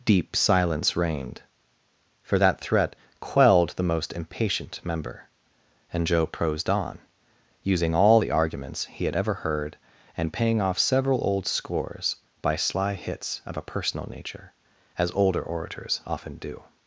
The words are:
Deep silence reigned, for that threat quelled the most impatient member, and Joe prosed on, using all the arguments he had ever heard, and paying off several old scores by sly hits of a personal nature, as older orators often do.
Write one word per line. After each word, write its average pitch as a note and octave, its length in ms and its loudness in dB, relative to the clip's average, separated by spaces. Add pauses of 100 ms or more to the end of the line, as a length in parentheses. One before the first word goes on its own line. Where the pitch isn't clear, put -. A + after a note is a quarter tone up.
Deep F#2+ 300 4
silence F2 600 2
reigned, D#2 460 -2 (800)
for G2 160 2
that F#2 220 2
threat G2 340 0 (240)
quelled F#2+ 520 6
the F#2 200 0
most D#2+ 220 -2
impatient - 720 -6
member, D#2+ 460 -6 (640)
and E2+ 140 0
Joe E2 180 4
prosed D#2 460 -2
on, G2 280 -2 (640)
using E2+ 320 2
all G#2 260 6
the F2 140 2
arguments D2 560 -2
he - 200 -6
had D#2 100 -2
ever G2+ 180 0
heard, D#2 420 -4 (400)
and E2 160 -2
paying A2+ 280 2
off F#2+ 180 0
several C3 460 0
old G2 240 0
scores - 680 -4 (260)
by D#2 120 2
sly G2 400 -2
hits - 500 -8
of - 120 -8
a D2+ 60 -6
personal - 460 -6
nature, - 440 -12 (440)
as F2 160 0
older F#2+ 300 2
orators - 640 -6
often D#2 300 -6
do. - 260 -10 (240)